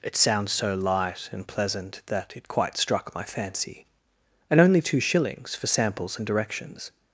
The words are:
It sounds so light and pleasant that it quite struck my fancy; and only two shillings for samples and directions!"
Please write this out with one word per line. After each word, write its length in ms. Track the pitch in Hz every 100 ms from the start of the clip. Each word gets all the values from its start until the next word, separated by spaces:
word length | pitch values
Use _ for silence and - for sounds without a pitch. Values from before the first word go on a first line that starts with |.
It 120 | 110
sounds 360 | - - 107 104
so 220 | - 107
light 560 | 95 95 92 92 90 -
and 140 | 104 -
pleasant 540 | - 101 98 92 - -
that 280 | 101 -
it 120 | - _
quite 300 | - 95 -
struck 360 | - 101 -
my 100 | 87
fancy; 640 | 90 - 95 - - - _ _ _ _ _ _ _
and 120 | 151
only 200 | 180 180
two 200 | 156 139
shillings 540 | - 180 127 - -
for 120 | - -
samples 500 | - 110 98 90 -
and 100 | 107
directions!" 680 | 104 107 - - - - _ _